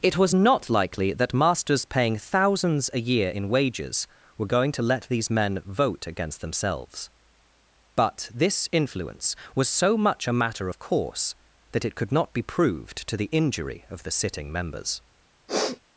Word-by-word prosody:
It 185 -2 +3
was 190 -1 +5
not 205 - +5
likely 100 -2 +1
that 125 +3 0
masters 145 -2 +4
paying 120 -5 +1
thousands 175 - +2
a 125 - 0
year 115 -5 +1
in 100 +1 -4
wages 130 -2 +1 0.3
were 110 - -2
going 125 +7 +2
to 120 - -2
let 130 0 +1
these 115 -2 0
men 100 -4 +1
vote 105 +3 -1
against 80 -2 -7
themselves. 80 -1 -4 0.9
But - - +1
this 170 +11 +1
influence 130 - -1 0.2
was 135 -1 +3
so 195 - +4
much 210 - +1
a 120 - +1
matter 115 -6 0
of 90 - -7
course - - -1 0.4
that - - -1
it - - -4
could - - -4
not - - +1
be - - -2
proved - - -1
to - - -3
the 105 -2 -3
injury 160 -4 -1
of - - -13
the - - -9
sitting 75 -1 -1
members. 85 -2 -4
120 Hz, 165 wpm, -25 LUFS, 100-155 Hz, 0.9 s, was